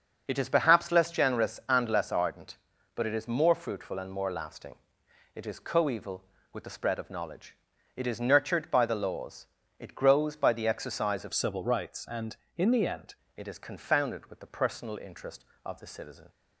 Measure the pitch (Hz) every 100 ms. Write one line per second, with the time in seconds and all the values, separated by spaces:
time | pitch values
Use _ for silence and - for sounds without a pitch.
0 | _ _ - 135 127 135 156 170 - 170
1 | 165 - 139 123 110 - - 127 117 107
2 | - 92 87 87 90 - _ _ _ -
3 | 110 110 107 120 165 165 - 98 - 95
4 | 95 98 95 87 78 - 71 60 _ _
5 | _ _ _ - 104 95 - 170 156 113
6 | 101 92 _ _ _ 110 - - 107 92
7 | 85 92 85 73 - _ _ _ _ -
8 | 123 110 120 143 139 170 156 131 117 107
9 | 98 82 64 - - _ _ _ 113 -
10 | 135 143 151 147 131 117 110 110 127 -
11 | 107 101 98 - 113 95 95 113 87 -
12 | - 117 110 - _ - 202 247 151 85
13 | - - _ - 104 90 - 95 - 147
14 | 139 90 - - - - 123 - 113 107
15 | 95 87 87 - _ _ - 92 98 -
16 | 76 73 82 _ _ _